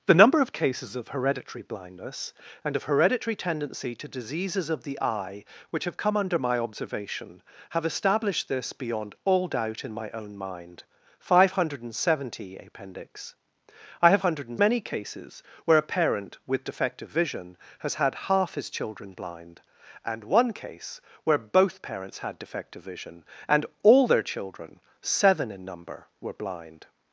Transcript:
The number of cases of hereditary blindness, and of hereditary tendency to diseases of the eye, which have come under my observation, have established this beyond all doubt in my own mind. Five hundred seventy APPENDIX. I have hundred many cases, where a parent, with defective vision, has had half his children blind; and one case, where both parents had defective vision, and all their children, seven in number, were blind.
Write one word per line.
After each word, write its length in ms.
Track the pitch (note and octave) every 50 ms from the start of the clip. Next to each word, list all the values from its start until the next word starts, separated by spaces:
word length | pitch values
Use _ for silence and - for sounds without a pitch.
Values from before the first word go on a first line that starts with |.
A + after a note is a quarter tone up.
| _
The 80 | - E3+
number 260 | E3 G3+ C4 D4 D#4
of 100 | C4+ -
cases 440 | - - E3 C3+ B2 - B2+ G#2 G#2
of 140 | B2 A#2 -
hereditary 520 | - C#3 B2+ C3+ C#3 C3+ - - - A#2+
blindness, 720 | G2+ _ A2+ G2 F#2 F2+ F#2 F2+ F#2+ B2+ C3+ - - - _ - - - - - _
and 100 | D3+ C3+
of 80 | C3+ -
hereditary 520 | C3 D3 C#3 D#3+ G3 B3+ A#3+ - A#3 A3
tendency 580 | - - F#3 D#3+ D3+ D3 C#3 - - - C3 A#2+
to 120 | - -
diseases 640 | - - C3 A#2 A2 C#3 E3+ F#3+ F#3+ E3+ G3+ D#3+ C#3+
of 140 | D#3+ - -
the 160 | D3 C3+ -
eye, 440 | - B2 A2+ G#2 F#2+ F#2 G2 G#2 - - - - - _
which 140 | - D#3 -
have 120 | F3+ -
come 220 | - - G#3 G#3
under 220 | G#3 G3 F3+ F3 D#3+
my 180 | C3 B2 B2
observation, 840 | A#2+ A#2 A2+ G#2 - B2 G#2 - G#2+ G#2 - - - G2+ G2 F2+ F#2 _ - - - - _
have 160 | - E3 D3+
established 640 | D#3+ - - - G3 G3 A3+ A#3 G#3 F3+ - - _
this 240 | C#3 C3 - - -
beyond 400 | _ C3 A#2 A#2 G#2+ G#2+ G#2 - _ _
all 220 | G3 F#3+ F#3 F#3
doubt 380 | D#3 - B2+ A2+ A2 A2 - -
in 80 | A#2+ G#2+
my 160 | A2 A2 G#2+
own 260 | - A2+ G#2+ G#2 G#2
mind. 480 | G2 G2 F#2+ F#2 F2 F2 F2 F2 - - _ _ _ _ _ _ _
Five 320 | _ - F3+ F3+ F#3+ F#3
hundred 420 | - G3 F3 D#3+ D3 A#2+ A#2 A#2 A2+
seventy 640 | - - F3+ D#3+ C#3 C#3 A#2+ - - G#2+ F#2 F#2+
APPENDIX. 760 | - F#2+ F#2+ _ - G2+ F#2+ F#2 F#2 - _ _ - - - - _ _ _ _ _ _ - - - - - - -
I 80 | - E3+
have 140 | F#3
hundred 420 | F#3+ - F3+ D#3+ D3 C3 A#2 A#2+
many 240 | A2+ G3+ G#3+ A#3+ A#3+
cases, 600 | G#3 - - A2 G#2 - - F#2+ F2+ - - - _ - - - _
where 140 | - D#3+ D#3
a 40 |
parent, 560 | D3+ - - F#3 E3+ C#3+ A2+ G#2 G2+ - - - _
with 160 | - C3+ C3
defective 480 | _ - - - C#3+ B2 - - - F2+
vision, 460 | F#2 D#3 F3 - - G#2 F2+ F2+ F2+ _ - - - _
has 160 | - D3 -
had 180 | - D3+ C3+ - - -
half 280 | - G3 F#3+ F#3+ - -
his 160 | D3 C3 -
children 440 | - - B2+ A2 G#2 - G#2+ G2 F#2
blind; 480 | - G2 F2 E2+ E2 E2+ E2+ E2+ - _ _ _ _ - - - - _
and 160 | A2+ A2+ A2
one 300 | G#2 G#2+ D#3 A3 B3+ A#3+
case, 480 | G3+ - - E2 E2 F2 - - - - _ - - - _
where 140 | D#3+ D3+ C3
both 440 | A2+ G#2+ - F#3 F#3+ F#3+ - -
parents 360 | - - A#2+ G2 F#2+ G2 - -
had 200 | - A2 F#2+ _
defective 460 | G#2 - - G#2 F2 _ - F#2 E2+
vision, 400 | F#2+ F2+ F2 - E2+ E2+ E2+ _ - - - - -
and 180 | D3 D3+ D3 - _ _
all 240 | - G#3 B3 C4+ C4
their 160 | F#3+ C#3+ A2+
children, 560 | G#2 - - A#2 G2+ F#2+ F2 F2 E2 E2 - - _ _ _ _
seven 480 | - - - - - G3 F#3 D#3 C3+ A2
in 140 | G2+ F#2 F#2
number, 420 | F#2+ F2+ E2+ E2+ E2 D2+ - - _ _ _
were 140 | - A2 F#2+
blind. 520 | - G#2+ G2 F2+ E2+ E2 D#2+ D#2+ D#2+ - _ _ _ _ _